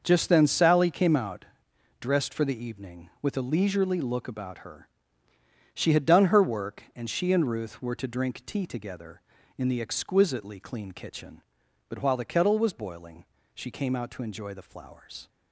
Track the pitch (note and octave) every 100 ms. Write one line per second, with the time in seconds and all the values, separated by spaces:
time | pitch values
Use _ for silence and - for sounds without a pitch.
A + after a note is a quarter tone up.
0 | - F3 - E3+ D3+ - E3 F3+ F3 -
1 | F3+ D3 G#2 F2+ - _ _ _ _ _
2 | A#2+ C#3 - - C#3 A#2 A#2+ G2+ G2 F2
3 | E2+ _ C#3+ C#3 B2+ D#3+ G3+ G3 F#3+ F3+
4 | B2+ B2 - A2 F#2+ F#2 F2+ D2+ - _
5 | _ _ _ _ _ _ _ - E3 D3+
6 | C#3 F3 F#3+ G#3 E3 A2 G2+ - - -
7 | A#2 - F3+ F#3 C3+ A2+ A2+ - B2 A#2+
8 | B2 B2 C3 - - G#3 F3+ A2+ G2+ F2
9 | E2 E2 _ _ _ - B2+ B2 A2+ -
10 | - F#3+ F#3+ B2 G2+ G2 - A#2 G2 -
11 | G2+ - E2+ D#2 _ _ _ _ _ -
12 | C#3 B2+ A#2+ E3+ F#3+ G#3+ A3 - G2+ E2+
13 | E2+ E2 - _ _ - B2 - C3+ B2+
14 | A#2+ - A2+ F#2+ G#2 F#2+ - F2 C2+ -
15 | - - - _ _